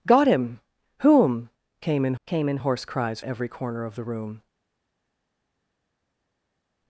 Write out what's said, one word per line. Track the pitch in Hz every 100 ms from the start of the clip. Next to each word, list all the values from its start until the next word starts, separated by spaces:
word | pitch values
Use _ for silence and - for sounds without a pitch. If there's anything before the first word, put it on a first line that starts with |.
| -
"Got | 254
him! | 285 151 120 120 _ _ _ _
Whom?" | 262 294 160 117 117 _ _ _
came | - 147
in | 131 127
came | - 165 143
in | 139
hoarse | 131 123
cries | - 139 117 110
every | - 117 123
corner | - 123 117 117
of | 107
the |
room. | 117 113 107 107 _ _ _ _ _ _ _ _ _ _ _ _ _ _ _ _ _ _ _ _ _ _ _ _